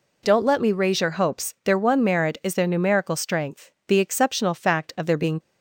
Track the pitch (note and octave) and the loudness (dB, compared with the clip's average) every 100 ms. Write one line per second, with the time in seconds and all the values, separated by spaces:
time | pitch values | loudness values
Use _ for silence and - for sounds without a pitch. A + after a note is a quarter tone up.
0 | _ _ G3+ G#3+ A#3+ C#4 A#3 F#3+ F#3+ F#3+ | _ _ 2 2 2 2 0 2 0 0
1 | E3 D#3+ F3 - - - - F#3+ A3 C4+ | -2 0 -2 -2 -10 -6 -2 0 2 2
2 | G#3+ F3+ D#3+ D#3+ F#3+ F3+ F3 F3 F#3 G3+ | 2 2 0 -2 -4 -2 0 0 2 0
3 | F#3 D#3+ - E3+ C#3+ - - _ - G3 | -2 -6 -4 -4 -4 -10 -20 _ 0 0
4 | F#3+ - C4 - G3 E3+ F#3+ D#3+ - - | 2 0 0 0 -2 0 0 -2 -4 -8
5 | E3 D#3 D#3+ D#3 _ _ | -2 0 0 -4 _ _